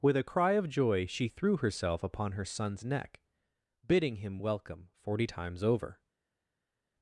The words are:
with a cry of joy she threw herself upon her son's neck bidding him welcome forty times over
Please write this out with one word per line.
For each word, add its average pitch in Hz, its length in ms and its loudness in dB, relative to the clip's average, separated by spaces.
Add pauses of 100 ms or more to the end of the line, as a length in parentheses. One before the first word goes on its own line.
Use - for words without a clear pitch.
with 139 160 6
a 131 60 2
cry 185 300 2
of 202 140 0
joy 117 380 2
she 120 220 -2
threw 190 300 0
herself 92 460 0
upon 101 280 -4
her 98 120 -6
son's 101 400 -6
neck - 380 -6 (640)
bidding 160 320 2
him 98 220 -6
welcome 95 560 -4
forty 104 320 0
times 87 400 -4
over 113 380 0 (1000)